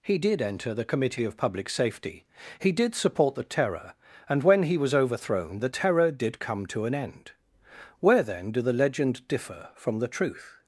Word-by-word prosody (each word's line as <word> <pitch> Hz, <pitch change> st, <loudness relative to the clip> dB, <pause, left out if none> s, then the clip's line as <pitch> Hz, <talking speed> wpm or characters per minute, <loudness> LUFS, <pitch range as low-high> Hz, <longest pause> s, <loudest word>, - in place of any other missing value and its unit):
He 200 Hz, -, +1 dB
did 205 Hz, +2 st, +1 dB
enter 100 Hz, +3 st, -4 dB
the 120 Hz, -, -3 dB
Committee 125 Hz, +1 st, -1 dB
of 110 Hz, -, -5 dB
Public -, -, -3 dB
Safety; -, -, -3 dB, 0.3 s
he 190 Hz, -, +2 dB
did 235 Hz, +5 st, +1 dB
support 160 Hz, -, +2 dB
the -, -, -5 dB
Terror, -, -, -2 dB, 0.3 s
and 140 Hz, 0 st, +1 dB
when 195 Hz, +3 st, +7 dB
he 175 Hz, +2 st, +1 dB
was 140 Hz, -3 st, +1 dB
overthrown 110 Hz, -, 0 dB
the 130 Hz, +3 st, -1 dB
Terror 170 Hz, +4 st, +3 dB
did 125 Hz, -7 st, -4 dB
come 105 Hz, -4 st, -5 dB
to 110 Hz, +4 st, -4 dB
an 120 Hz, +4 st, -1 dB
end. 140 Hz, -4 st, -9 dB, 0.7 s
Where, -, -, +7 dB
then, 95 Hz, +5 st, -7 dB
do 125 Hz, -, +1 dB
the 125 Hz, +1 st, +1 dB
legend 130 Hz, -1 st, 0 dB
differ -, -, -6 dB
from 110 Hz, -, -3 dB
the 125 Hz, -, -1 dB
truth 120 Hz, -, -5 dB
130 Hz, 190 wpm, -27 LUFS, 115-165 Hz, 0.7 s, when